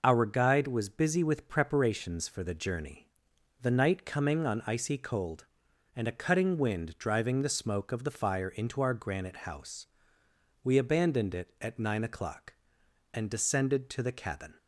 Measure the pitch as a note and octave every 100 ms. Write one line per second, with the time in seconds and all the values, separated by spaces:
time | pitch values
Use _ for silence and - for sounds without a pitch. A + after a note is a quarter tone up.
0 | B2+ A#2+ A2 B2 B2+ C#3 C3+ A#2+ G2+ -
1 | D#3 E3 D#3 D3+ - - C#3 C#3+ B2 G#2
2 | - E2+ - - F2 D#2+ G2 E2+ D2 -
3 | _ _ _ _ _ _ A#2+ B2 D3 F3+
4 | - D3 C#3+ D#3 D3 G#2 - A#2 - C#3
5 | - A2 F2 D#2+ - _ _ _ _ B2
6 | A2+ A#2 - F3+ F#3+ E3+ B2+ F#2 E2 -
7 | A2+ G#2+ A2+ C3 C#3+ - A#2 G2+ - A#2+
8 | C3+ - G#2 F#2+ F#2+ - A#2 C3+ C3 A#2
9 | - F#2+ F#2 - - D2 D2 - - _
10 | _ _ _ _ _ _ C3 C3 C3 D#3+
11 | F3 C3 G2+ F2 F2 _ A2+ - G#2+ G#2+
12 | A2+ - E2+ - - _ _ _ _ _
13 | _ A#2 G#2+ A2 - C#3 C3+ C3+ C3 -
14 | B2 B2 G2 C#2+ - -